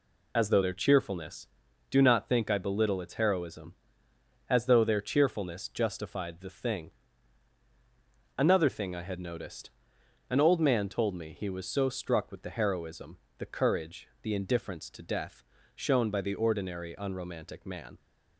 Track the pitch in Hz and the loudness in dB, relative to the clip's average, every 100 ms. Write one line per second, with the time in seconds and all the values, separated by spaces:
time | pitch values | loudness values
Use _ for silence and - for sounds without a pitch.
0 | _ _ _ 117 101 101 92 92 - 139 | _ _ _ -2 4 4 4 0 6 4
1 | - 92 78 - - _ _ _ _ 135 | 4 -8 -8 -14 -20 _ _ _ _ 4
2 | 135 117 - 120 110 101 98 98 107 95 | 6 4 2 0 2 -2 0 0 0 0
3 | 87 - 110 95 85 85 80 - _ _ | -4 -2 0 0 -4 -10 -16 -18 _ _
4 | _ _ _ _ _ 123 123 120 110 104 | _ _ _ _ _ 0 6 6 6 2
5 | - 143 139 - 92 87 - - 113 - | 0 2 2 2 -6 -6 -10 -2 -2 -2
6 | 104 98 85 85 92 - 120 98 80 _ | -8 -6 -6 -8 -12 -6 -4 -4 -8 _
7 | _ _ _ _ _ _ _ _ _ _ | _ _ _ _ _ _ _ _ _ _
8 | _ _ _ - 151 185 147 - 95 90 | _ _ _ 0 4 4 4 0 -6 -4
9 | 87 90 87 82 78 - - _ _ _ | -6 -8 -6 -8 -10 -12 -18 _ _ _
10 | _ _ _ 131 156 175 151 117 98 - | _ _ _ 2 4 4 4 2 0 0
11 | 107 92 80 - 104 92 - 143 135 - | -2 -2 -10 -6 -4 -4 -4 0 0 -2
12 | - 117 - 95 90 117 104 90 82 80 | 0 0 0 -12 -8 -2 0 0 -6 -10
13 | 76 - _ _ 101 - 127 92 80 - | -14 -16 _ _ -10 0 2 2 -4 -14
14 | - _ 110 104 98 123 - 87 - - | -20 _ -2 -2 0 -2 -2 -10 -10 -16
15 | 85 101 82 - _ _ _ - - 127 | -6 -6 -6 -14 _ _ _ -8 0 2
16 | 113 101 95 101 113 104 92 87 85 - | 2 0 -2 0 0 0 -2 -6 -8 -6
17 | 101 92 90 85 87 87 95 90 65 - | -6 -6 -6 -10 -12 -12 -10 -10 -10 -18
18 | _ _ _ | _ _ _